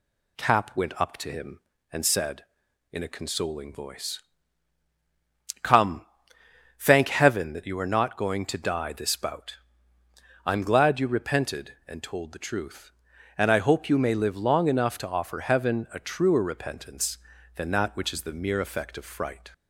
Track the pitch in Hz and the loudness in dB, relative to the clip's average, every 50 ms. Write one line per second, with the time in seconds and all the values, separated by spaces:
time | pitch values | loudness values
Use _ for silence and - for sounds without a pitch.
0 | _ _ _ _ _ _ _ - - - 117 107 - - - 92 90 80 - - | _ _ _ _ _ _ _ -6 2 2 2 2 2 -2 -2 -2 -2 -2 0 -2
1 | 87 - - - - 85 76 80 69 - - - _ _ _ _ _ _ - 82 | -2 -2 -2 -12 -10 -8 -8 -8 -10 -12 -16 -18 _ _ _ _ _ _ -8 -2
2 | 80 - - 101 78 71 69 - - _ _ _ _ _ _ _ _ _ - 87 | 0 0 0 0 -2 -4 -6 -10 -18 _ _ _ _ _ _ _ _ _ -10 -8
3 | 85 80 - - 85 - - - 87 80 78 73 71 71 71 - 71 67 65 - | -8 -8 -10 -10 -8 -6 -4 -4 -4 -4 -6 -8 -12 -12 -12 -12 -14 -14 -12 -10
4 | - - - - _ _ _ _ _ _ _ _ _ _ _ _ _ _ _ _ | -10 -10 -10 -10 _ _ _ _ _ _ _ _ _ _ _ _ _ _ _ _
5 | _ _ _ _ _ _ _ _ _ - - _ - - 127 117 107 95 82 - | _ _ _ _ _ _ _ _ _ -16 -14 _ 4 6 8 8 8 6 0 -6
6 | - _ _ _ _ _ _ _ _ _ _ - _ _ _ _ - - 139 139 | -10 _ _ _ _ _ _ _ _ _ _ -20 _ _ _ _ 6 8 8 8
7 | 131 - - - 147 143 120 104 85 78 76 107 - 95 95 92 95 92 104 110 | 8 2 2 6 6 6 6 4 -6 -4 -8 -8 -8 -6 -4 -4 -2 2 2 2
8 | 117 127 - - 107 98 95 98 95 - - 92 - 98 87 85 80 76 76 - | 2 0 -2 -4 -2 -2 -2 -2 -4 -6 -8 -4 -4 -4 -2 -2 -4 -6 -8 -6
9 | 78 - - - - 76 76 76 _ - - - _ _ _ _ _ _ _ _ | -4 -4 -4 -4 -4 -8 -8 -8 _ -18 -20 -20 _ _ _ _ _ _ _ _
10 | _ _ _ - _ - - - _ 90 98 104 95 98 110 127 147 151 147 131 | _ _ _ -20 _ -20 -20 -8 _ -2 -2 -2 0 4 6 6 6 6 4 0
11 | 135 123 123 113 - - 143 143 135 - - 71 69 - - _ _ - 82 82 | -2 -2 -2 -2 -2 0 0 0 0 -2 -4 -8 -10 -12 -20 _ _ -14 -12 -12
12 | - - - 90 85 78 - - - - 117 98 76 67 - - - - _ _ | -10 -8 -8 -8 -8 -8 -12 -14 -10 -6 -6 -6 -6 -8 -14 -20 -20 -20 _ _
13 | _ _ _ - - - _ - 104 110 113 104 92 131 156 156 - - 147 139 | _ _ _ -20 -20 -14 _ 2 4 6 6 6 6 4 4 4 4 0 2 2
14 | 131 117 113 107 107 104 90 98 104 120 139 165 175 156 131 127 120 117 - - | 4 2 2 2 0 -2 -2 0 2 2 2 4 2 2 2 2 0 0 -2 -4
15 | - 92 90 87 87 - - 80 - - 127 131 123 123 117 117 113 - - 92 | -8 -4 -4 -4 -4 -4 -8 -8 0 2 2 2 4 0 0 0 -4 -6 -10 -10
16 | _ - - - 170 185 175 127 98 87 80 - - 80 - - - - 69 69 | _ -10 -2 2 2 4 4 4 2 0 -4 -6 -8 -10 -10 -10 -14 -16 -8 -6
17 | - - - - - - - - - - _ - 82 85 101 101 104 107 - - | -6 -6 -6 -10 -18 -20 -20 -20 -20 -16 _ -6 -4 0 0 0 0 0 -2 -6
18 | 92 - - 82 - 82 78 82 90 98 98 98 95 - - - 71 - - 71 | -6 -6 -6 -6 -8 -8 -8 -4 -4 -2 -2 -2 -2 -4 -6 -8 -8 -6 -12 -14
19 | - - - - 85 69 65 - - - - _ _ | -14 -14 -8 -8 -8 -8 -8 -14 -20 -20 -20 _ _